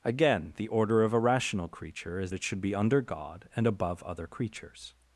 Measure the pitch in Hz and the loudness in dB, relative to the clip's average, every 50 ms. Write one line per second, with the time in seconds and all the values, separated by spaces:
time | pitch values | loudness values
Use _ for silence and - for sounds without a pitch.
0 | _ 123 120 135 160 147 120 92 78 - - - 107 107 110 110 110 101 113 110 | _ -2 2 4 4 4 4 2 0 -6 -8 -8 -6 0 2 2 4 4 6 4
1 | 110 107 117 117 113 120 127 127 - - - 98 85 82 - - 85 80 78 - | 6 6 4 4 4 4 2 2 0 -2 -2 -2 -4 -4 -8 -12 -14 -12 -12 -12
2 | - 85 85 95 95 90 95 90 - - - 95 92 98 101 101 104 110 131 143 | -10 -6 -4 -4 -4 -4 -4 -6 -4 -4 -4 -2 -2 0 2 2 4 4 4 4
3 | 123 - - 78 76 73 80 90 - - - 120 113 117 104 92 92 85 90 - | 2 0 -8 -8 -8 -12 -12 -14 -18 -8 -4 0 2 2 2 2 -2 -2 -2 -6
4 | - 87 87 - 82 - - - 123 104 - - - 73 - - - - _ _ | -8 -10 -8 -8 -8 -10 -6 -6 -6 -6 -6 -12 -16 -16 -18 -18 -20 -20 _ _
5 | _ _ _ | _ _ _